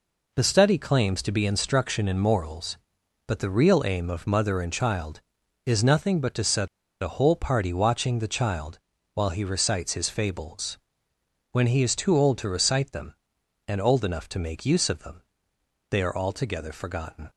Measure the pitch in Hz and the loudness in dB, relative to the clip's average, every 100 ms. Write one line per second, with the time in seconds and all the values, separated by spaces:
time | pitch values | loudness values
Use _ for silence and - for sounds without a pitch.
0 | _ _ _ - 120 190 196 180 - 139 | _ _ _ -2 2 6 6 4 2 2
1 | 101 95 - 104 101 101 - 135 127 - | 4 0 -2 0 0 0 2 0 0 -2
2 | 101 92 104 107 78 80 - - _ _ | 0 2 2 2 -2 -10 -12 -14 _ _
3 | _ _ - 104 101 95 170 175 101 90 | _ _ -8 -4 -2 4 4 4 2 -2
4 | 87 87 - 101 104 95 87 - 123 95 | -4 -4 0 0 0 -2 -4 -2 -2 -2
5 | 78 76 _ _ _ _ - 110 123 151 | -6 -14 _ _ _ _ -2 2 4 4
6 | 202 180 127 - 107 - 95 _ _ _ | 2 0 -2 -2 -2 -2 -4 _ _ _
7 | 90 - 139 170 - 123 90 90 110 117 | -8 2 2 2 0 0 0 2 2 2
8 | 131 120 107 - 120 85 73 - _ _ | -2 -2 -4 -2 -2 -2 -8 -14 _ _
9 | _ - 101 85 95 95 - 98 85 - | _ -2 -2 -2 -4 -2 0 -2 -4 -6
10 | - - 104 87 76 - - - _ _ | -4 -4 -4 -4 -10 -10 -10 -10 _ _
11 | _ _ _ _ _ 123 123 131 123 - | _ _ _ _ _ 0 2 2 2 0
12 | - 156 143 120 107 90 - 135 139 - | 2 4 4 2 -4 0 0 0 -2 -8
13 | 78 - _ _ _ _ - 101 110 135 | -12 -18 _ _ _ _ -6 0 4 4
14 | 101 80 - 98 82 82 123 170 - 87 | 2 -4 -6 -6 -6 -4 0 2 0 -4
15 | - - _ _ _ _ _ _ _ 104 | -8 -18 _ _ _ _ _ _ _ -2
16 | 90 95 95 - 120 82 78 - 90 85 | 0 -2 -4 -4 -6 -4 -8 -10 -8 -8
17 | 80 - 76 | -8 -12 -16